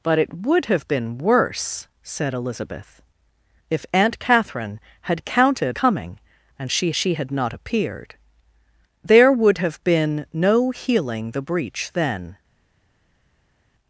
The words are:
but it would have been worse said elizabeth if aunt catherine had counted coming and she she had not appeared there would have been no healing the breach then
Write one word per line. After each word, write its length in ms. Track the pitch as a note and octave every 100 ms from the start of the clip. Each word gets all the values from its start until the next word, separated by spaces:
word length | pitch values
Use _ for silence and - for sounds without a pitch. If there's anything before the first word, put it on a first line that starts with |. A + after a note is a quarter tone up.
but 140 | E3 D#3
it 160 | D3+
would 320 | E3+ A3+ F4
have 220 | C#4 F3 -
been 300 | C#3 A#2 A#2+
worse 680 | E3+ A#3+ - - - - - _
said 320 | - - C#3+
elizabeth 680 | B2+ B2 A#2 A2 - - _ _ _ _ _ _ _ _
if 160 | D#3 -
aunt 240 | F#3 A3 -
catherine 600 | - A#3+ - B2+ G#2+ G#2 _ _
had 220 | - E3
counted 520 | - - C4 C4+ C3
coming 480 | A#2+ B3+ E3 E2+ F#2+ _ _ _ -
and 120 | C3
she 220 | - F3
she 220 | D3+ F#3+
had 180 | D3+ C3
not 220 | C#3 A#2+
appeared 640 | G#2+ - A3+ D3 F#2+ - - _ _ _ _ _ _ _ _
there 280 | - A3 C4
would 280 | B3+ A3 F#3
have 240 | F3 -
been 420 | F3+ E3 D#3 D3+ -
no 380 | D#3+ F#3 A3+ B3+
healing 600 | B3 - A#3 C3 A2+ A2+
the 100 | C3+
breach 500 | C3+ F3 B2 - -
then 440 | F3+ D3 G2 E2+ G2+ _ _ _ _ _ _ _ _ _ _ _ _ _ _